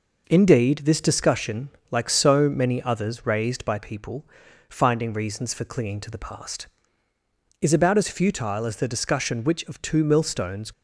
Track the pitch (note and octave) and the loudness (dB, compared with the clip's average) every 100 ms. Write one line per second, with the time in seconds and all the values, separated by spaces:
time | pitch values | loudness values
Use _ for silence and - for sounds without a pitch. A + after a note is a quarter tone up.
0 | _ _ _ E3+ G3 C3 B2 D3 C#3+ D#3 | _ _ _ 4 8 8 6 2 0 2
1 | - - D#3+ B2 - A2 C#3 _ _ A#2+ | 2 2 0 0 -4 -8 -10 _ _ -4
2 | - - D3 C#3 D3 C#3+ B2+ B2 B2+ A2+ | 0 2 4 6 4 2 0 0 -2 -2
3 | G#2+ A#2 A#2+ G#2+ A2+ B2+ - G#2 - G#2 | -4 -4 -2 0 -2 -4 -4 -6 -6 -12
4 | - B2 - - - - _ - B2+ A#2 | -10 -12 -14 -20 -20 -20 _ 2 2 2
5 | A#2 G#2+ A2 G#2 A#2+ - A#2 - A2 G#2 | -2 -4 -4 -4 -8 -6 -8 -6 -6 -6
6 | - A2 - G#2 - - - _ _ _ | -10 -12 -12 -12 -12 -12 -14 _ _ _
7 | _ _ _ _ _ _ D#3+ D#3 E3+ G#3 | _ _ _ _ _ _ 2 4 4 2
8 | F3 - F#3 - A2 G2+ A#2 G#2+ B2+ A#2+ | 0 -2 -2 -2 -6 -4 -4 -4 -4 -4
9 | - C#3 - A#2+ A#2+ E3 - - - D#3+ | -4 -4 -2 -2 -2 -2 -6 -12 -2 0
10 | D3+ D3+ D#3+ - A2 G2 G#2+ - | 4 2 2 -4 -6 -8 -12 -14